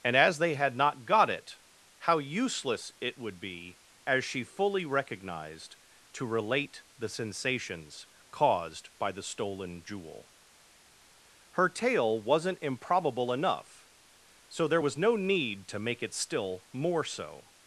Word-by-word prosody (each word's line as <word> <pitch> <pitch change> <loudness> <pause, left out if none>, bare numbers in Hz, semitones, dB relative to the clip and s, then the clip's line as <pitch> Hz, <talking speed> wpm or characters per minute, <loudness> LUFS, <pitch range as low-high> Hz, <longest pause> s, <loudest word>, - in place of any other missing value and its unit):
And 125 0 +3
as 155 +5 +9
they 165 -1 +2
had 140 -3 +1
not 140 -3 +2
got - - +7
it, - - -5 0.4
how 170 -1 +5
useless 255 - -2
it 125 +3 -3
would 105 -8 -9
be, 90 -2 -11 0.3
as 130 -1 +4
she 130 -2 -3
fully 195 - 0
recognized, 95 - -5 0.4
to 135 - -5
relate 115 +5 -1
the 110 - -5
sensations 105 - -4 0.2
caused - - +1
by - - -1
the - - -11
stolen 95 -3 -6
jewel. 95 -4 -13 1.2
Her 185 +1 +5
tale 180 - +2
wasn't 165 - +2
improbable 135 -3 0
enough, 125 - -2 0.6
so 165 - 0
there 165 +2 +4
was 145 -3 0
no 220 +8 +5
need 170 - 0
to 105 - -6
make 120 +3 -3
it - - -4
still 95 -1 -2
more 160 +4 0
so. - - -9
130 Hz, 140 wpm, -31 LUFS, 105-165 Hz, 1.2 s, as